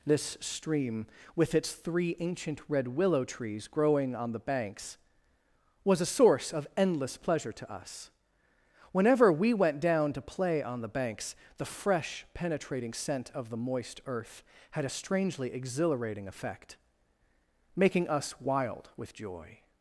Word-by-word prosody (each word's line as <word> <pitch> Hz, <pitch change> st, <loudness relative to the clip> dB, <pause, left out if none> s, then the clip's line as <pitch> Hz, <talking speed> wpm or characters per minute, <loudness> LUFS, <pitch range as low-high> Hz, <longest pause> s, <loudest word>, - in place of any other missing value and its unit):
This 150 Hz, 0 st, +2 dB
stream, 130 Hz, -8 st, -2 dB, 0.3 s
with 160 Hz, -1 st, +3 dB
its 160 Hz, 0 st, +2 dB
three 170 Hz, +2 st, -1 dB
ancient 170 Hz, -3 st, -4 dB
red 140 Hz, -4 st, +1 dB
willow 155 Hz, +2 st, +3 dB
trees 110 Hz, -4 st, -7 dB
growing 145 Hz, -4 st, +3 dB
on 120 Hz, -1 st, -4 dB
the 115 Hz, -, -5 dB
banks, 115 Hz, -3 st, -4 dB, 0.9 s
was 190 Hz, -2 st, +5 dB
a 180 Hz, -, +1 dB
source -, -, +6 dB
of 155 Hz, -3 st, -4 dB
endless 165 Hz, -10 st, +1 dB
pleasure 155 Hz, -10 st, -1 dB
to -, -, -14 dB
us. -, -, -11 dB, 0.8 s
Whenever 235 Hz, +4 st, +8 dB
we 205 Hz, +9 st, +4 dB
went 165 Hz, -9 st, +3 dB
down 160 Hz, -3 st, +3 dB
to 140 Hz, -, -7 dB
play 175 Hz, -3 st, -1 dB
on 125 Hz, -2 st, -6 dB
the 115 Hz, -, -6 dB
banks, 115 Hz, -2 st, -4 dB, 0.2 s
the -, -, -5 dB
fresh -, -, -1 dB
penetrating 140 Hz, -8 st, -4 dB
scent 130 Hz, -3 st, -4 dB
of 135 Hz, -6 st, -7 dB
the 120 Hz, -, -7 dB
moist 125 Hz, 0 st, -4 dB
earth -, -, -7 dB, 0.3 s
had 155 Hz, -2 st, -3 dB
a -, -, -3 dB
strangely 175 Hz, -5 st, -2 dB
exhilarating 125 Hz, -, -2 dB
effect, -, -, -10 dB, 1.0 s
making 180 Hz, -1 st, +4 dB
us 150 Hz, -2 st, -2 dB
wild 135 Hz, -4 st, -2 dB
with -, -, -11 dB
joy. -, -, -12 dB
145 Hz, 145 wpm, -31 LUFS, 125-170 Hz, 1.0 s, Whenever